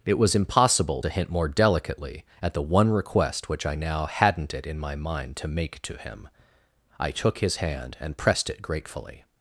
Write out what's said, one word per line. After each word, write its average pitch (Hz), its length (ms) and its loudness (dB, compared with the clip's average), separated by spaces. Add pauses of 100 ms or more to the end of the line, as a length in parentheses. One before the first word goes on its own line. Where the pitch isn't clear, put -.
It 101 120 2
was 110 180 6
impossible 95 680 4
to 82 100 -2
hint 90 220 -2
more 85 180 0
delicately 80 760 0 (180)
at 87 100 -2
the 73 100 -2
one 92 260 4
request 98 600 0
which 76 160 -4
I 73 100 -2
now 78 320 -2
hadn't 95 460 2
it - 140 -8
in 78 120 -6
my 78 160 -6
mind 73 420 -6
to - 100 -8
make 78 360 -4
to - 140 -10
him. - 320 -12 (680)
I 71 120 -2
took - 280 0
his 95 180 0
hand 71 440 -4
and 78 160 -6
pressed - 320 2
it - 140 -10
gratefully. - 640 -8 (160)